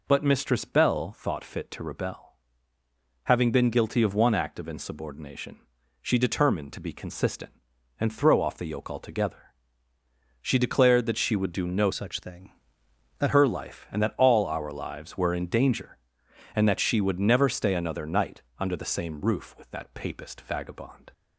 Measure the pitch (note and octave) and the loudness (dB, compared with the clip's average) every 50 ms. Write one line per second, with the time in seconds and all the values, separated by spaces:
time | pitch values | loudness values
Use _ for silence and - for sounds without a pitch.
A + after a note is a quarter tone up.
0 | _ _ C#3 C#3 D3 C#3+ C3+ C3 - - C3 - - _ _ D3 D#3+ C3 E2 D2+ | _ _ 2 2 4 2 2 2 2 -2 -2 -2 -2 _ _ 4 4 4 2 -2
1 | D#2 F#2+ G#2+ _ - F#2+ D#2 C#2+ - - - E2 - _ - - E2+ D#2 D2+ - | -4 -6 -10 _ -4 -4 -4 -4 -8 -8 -8 -8 -8 _ -10 -8 -8 -8 -6 -4
2 | F2+ F#2 - - - - _ _ _ _ _ _ _ _ _ _ _ _ _ _ | -6 -6 -6 -10 -18 -20 _ _ _ _ _ _ _ _ _ _ _ _ _ _
3 | _ _ _ _ _ - B2+ A#2+ B2 A#2+ A2 B2+ B2 A#2+ G#2+ B2 A2 G#2+ - B2 | _ _ _ _ _ 2 4 4 4 4 4 4 2 4 4 2 0 2 2 2
4 | A2+ G2+ G2 G#2 A2+ A#2+ A2 F2 D#2 D#2 _ - E2 E2 D#2 D2 - - D#2 D2+ | 2 4 4 2 2 4 2 0 -2 -2 _ -10 -8 -8 -8 -8 -8 -10 -10 -8
5 | D#2+ D2+ C#2 D2+ D#2 C#2+ C#2+ - - - - - _ _ _ _ _ _ _ _ | -8 -10 -10 -10 -12 -12 -12 -12 -14 -14 -16 -18 _ _ _ _ _ _ _ _
6 | _ - B2 A#2+ B2 A#2 - - C#3+ C#3 G#2+ E2 C#2+ C#2 - - E2 E2+ D#2 - | _ 0 0 2 2 0 2 2 2 2 2 0 -4 -8 -12 -8 -8 -8 -8 -6
7 | - F2 - - - A#2 - - - - _ _ _ _ _ _ _ _ _ _ | -10 -10 -4 -2 -2 -2 -2 -6 -14 -16 _ _ _ _ _ _ _ _ _ _
8 | A2+ A2 G#2+ - C#3 D#3 C#3 G2+ E2 D2+ - - F2 D#2+ D2+ C#2+ - - D2 C#2+ | -2 -2 -2 2 4 4 4 4 2 -2 -4 -6 -8 -6 -6 -8 -8 -8 -8 -8
9 | - - D#2 G#2 G#2 F#2+ - - - _ _ _ _ _ _ _ _ _ _ _ | -8 -8 -2 -2 -2 -2 -4 -10 -20 _ _ _ _ _ _ _ _ _ _ _
10 | _ _ _ _ _ _ _ _ _ - - B2+ B2 B2 - - C3 B2+ B2 B2 | _ _ _ _ _ _ _ _ _ 0 0 0 0 0 4 4 6 6 6 4
11 | A#2 A2+ G#2+ - - - A2 G2 F#2+ F#2 E2+ F#2+ F2+ F2 F2+ G2 G#2 G2 F2 - | 2 0 -2 -2 -2 0 0 0 0 -2 -2 -4 -4 -2 0 0 0 0 0 -4
12 | G#2 F#2 - - - F#2+ F2 F2 F#2 - _ _ _ _ _ _ _ _ _ _ | -8 -8 -10 -10 -10 -12 -14 -14 -20 -20 _ _ _ _ _ _ _ _ _ _
13 | _ _ _ _ D3 B2+ G2+ C#3+ C#3+ B2+ F#2 D2 - - - - - - - G#2+ | _ _ _ _ -2 4 6 6 6 6 2 -4 -8 -10 -16 -18 -16 -6 -2 0
14 | G#2 A2 - - C3 C3 A#2+ A2 G2+ D#2 D#2 D#2+ D2+ D2 D2 C#2+ C#2+ D2 D2 D2 | 0 0 2 4 4 6 6 4 2 0 -2 -4 -4 -6 -6 -8 -8 -8 -8 -10
15 | D#2 - - - F2+ F2 F2 F2 F2+ F2 - A#2 C3+ C3+ A#2+ - - - - _ | -12 -12 -2 0 0 2 2 0 -2 0 0 2 2 2 0 -2 -6 -14 -18 _
16 | _ _ _ _ _ _ _ - - - - G#2+ G#2+ G#2+ G2 - - - - G#2+ | _ _ _ _ _ _ _ -20 -20 -4 0 2 4 4 2 2 0 0 0 2
17 | G2 F#2+ F#2 F#2 G2+ G#2+ A#2+ B2+ C#3 C3 - - - G#2 F#2+ F2 F2 E2+ D#2 D#2+ | 2 0 0 0 2 2 4 4 2 0 0 0 0 0 0 0 -2 -4 -4 -6
18 | D#2 D#2 E2+ G2+ F#2+ - - - _ _ _ - G2 F#2+ F2+ D#2 E2 - - - | -6 -2 0 0 0 -2 -6 -20 _ _ _ -4 -4 -2 -2 -4 -4 -6 -4 -4
19 | F2 E2+ D#2 D2+ F2 A2+ G#2 - - - - - - _ - D2+ - - _ - | -4 -6 -6 -2 0 0 0 0 -4 -12 -20 -20 -18 _ -12 -12 -12 -12 _ -8
20 | - F2+ D#2+ - - - - - - - E2 D2 C#2+ - D2 - C#2+ - - - | -8 -8 -8 -8 -12 -16 -16 -18 -8 -6 -6 -6 -6 -10 -12 -14 -14 -16 -16 -20
21 | - - _ _ _ _ _ | -20 -20 _ _ _ _ _